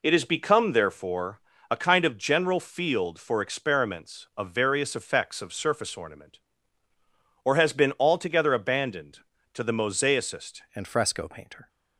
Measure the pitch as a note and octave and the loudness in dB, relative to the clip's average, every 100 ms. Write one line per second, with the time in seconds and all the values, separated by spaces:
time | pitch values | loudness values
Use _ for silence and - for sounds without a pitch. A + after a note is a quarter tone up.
0 | D#3 E3 C3 E3 - G#3+ A3+ A#2 G2+ - | 2 2 2 -4 4 4 6 4 2 -2
1 | F#2 F2+ F2+ - _ _ _ A#2 F3+ F3+ | -6 -4 -6 -10 _ _ _ -2 4 4
2 | E3 G#2+ - D#3 F#3 F3+ - - F3 A#2 | 2 -2 0 0 2 -2 -4 -6 -2 -2
3 | F2 E2 - A2+ G2+ - D#3 C#3+ A#2 E2+ | -2 -6 -4 -2 -2 -4 0 0 0 -4
4 | - - - - F#2+ F#2 C3 C#3 C#3 - | -12 -20 -14 -10 -6 0 0 0 -4 -8
5 | - C3+ - - F#2 - - - - - | 0 0 0 -10 -12 -4 -4 -2 -6 -10
6 | D#2+ D2 D#2 _ _ _ _ _ _ _ | -14 -18 -20 _ _ _ _ _ _ _
7 | _ _ _ _ C3 C#3+ D#3 C3+ C#3 - | _ _ _ _ 2 4 2 4 2 4
8 | C#3+ F3 E3 E3 D3+ B2 G2 C3+ C3+ F2+ | 2 2 2 0 2 0 0 -2 -2 -6
9 | D2 - _ _ _ - A#2 A2+ G#2+ F#2+ | -14 -20 _ _ _ -6 -2 0 -2 0
10 | C3+ C#3 - - - - _ - F#2+ A#2 | 2 2 -2 -12 -16 -20 _ -12 -4 -2
11 | - - D#2+ - - - - _ _ | 0 -4 -10 -14 -18 -20 -20 _ _